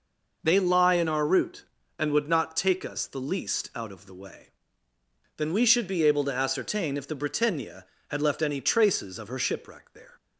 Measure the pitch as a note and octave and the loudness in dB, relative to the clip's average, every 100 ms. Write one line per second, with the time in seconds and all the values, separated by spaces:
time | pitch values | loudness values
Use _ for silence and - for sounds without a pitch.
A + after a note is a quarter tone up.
0 | _ _ _ _ D#3 F#3+ F3+ F3+ F3+ F3 | _ _ _ _ 2 2 4 4 4 4
1 | E3 D#3 D3+ F3+ A#2+ - _ _ _ - | 2 0 4 2 2 -8 _ _ _ -4
2 | D3+ D3 C#3+ E3 D3+ - F#3 F#3 B2 G2 | 0 0 2 0 0 0 0 0 -2 -8
3 | - C3+ C3 F#3 G#2 - - B2 A2+ F#2+ | -8 -6 -4 -4 -4 -6 -6 -8 -8 -10
4 | G2 F#2 F#2+ - - _ _ _ _ _ | -14 -14 -14 -16 -20 _ _ _ _ _
5 | _ _ _ - D#3 F#3+ A#3+ A#3+ F3+ F#3 | _ _ _ -6 -2 2 4 2 0 2
6 | D3+ D3 C#3 B2+ C3 - A2+ G#3 D#3 C#3+ | 4 4 0 0 -2 -2 -4 -2 -2 -2
7 | - C#3+ C#3 - A3+ E3 F#2+ F2+ - _ | -4 -4 -4 0 -2 -2 -8 -12 -18 _
8 | _ D3 D3 C#3 D3+ C#3+ - A3+ G#3 - | _ 0 0 0 -2 0 0 4 4 2
9 | G2 F#2+ G2+ B2+ - D#3 - D#2 _ D#2 | -6 -10 -8 -4 -2 -4 -6 -20 _ -20
10 | - - _ | -20 -20 _